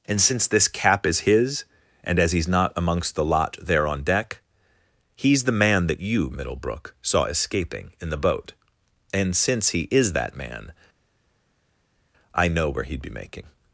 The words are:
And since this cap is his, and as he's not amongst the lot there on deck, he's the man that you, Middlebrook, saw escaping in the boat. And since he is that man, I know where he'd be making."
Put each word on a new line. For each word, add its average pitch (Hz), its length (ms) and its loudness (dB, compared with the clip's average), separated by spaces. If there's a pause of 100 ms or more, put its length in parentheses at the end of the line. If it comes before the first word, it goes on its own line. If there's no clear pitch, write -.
And 104 120 0
since 120 280 2
this 107 200 4
cap - 380 2
is 82 160 2
his, 120 440 2 (380)
and 87 160 0
as 85 120 4
he's 82 160 0
not 90 280 2
amongst 87 400 -2
the 78 100 0
lot 78 360 0
there 76 260 0
on 73 160 -4
deck, 95 380 -2 (760)
he's 139 280 2
the 123 80 2
man 104 360 4
that 80 120 -2
you, 98 300 -2
Middlebrook, 65 720 -10
saw 71 240 2
escaping - 760 -4
in 85 100 -8
the 78 80 -4
boat. 78 360 -2 (600)
And 95 220 0
since 120 340 0
he - 220 -2
is 123 220 2
that 62 220 -4
man, 58 380 -12 (1600)
I 87 160 2
know 82 200 2
where 64 160 -4
he'd 67 180 -8
be - 80 -12
making." 50 340 -14 (280)